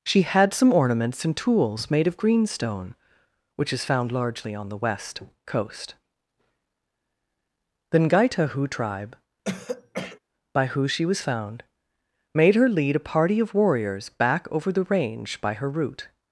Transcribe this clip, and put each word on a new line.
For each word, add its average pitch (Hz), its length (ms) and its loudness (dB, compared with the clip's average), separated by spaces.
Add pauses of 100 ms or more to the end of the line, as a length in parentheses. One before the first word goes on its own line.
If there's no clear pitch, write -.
She 196 200 4
had 196 300 4
some 254 200 4
ornaments 123 500 2
and 160 120 0
tools 135 560 0
made 151 160 2
of 175 100 -2
greenstone, 208 800 0 (600)
which 147 160 -4
is 127 140 -6
found 123 260 0
largely 120 440 -4
on 104 140 -10
the 104 80 -8
"West 104 440 -4 (240)
Coast. - 500 -6 (2000)
The 165 80 4
Ngaitahu 160 680 2
tribe, 104 460 -6 (1400)
by 135 140 0
who 135 200 -2
she 165 180 -2
was 190 160 -2
found, 113 420 -6 (680)
made 170 220 6
her 254 140 4
lead 147 260 2
a 156 40 2
party 175 400 2
of 220 140 -2
warriors 117 560 0
back 127 420 0
over 160 200 -2
the 185 120 0
range 117 580 -4
by 104 120 -2
her 131 160 -6
route. 143 380 -4 (240)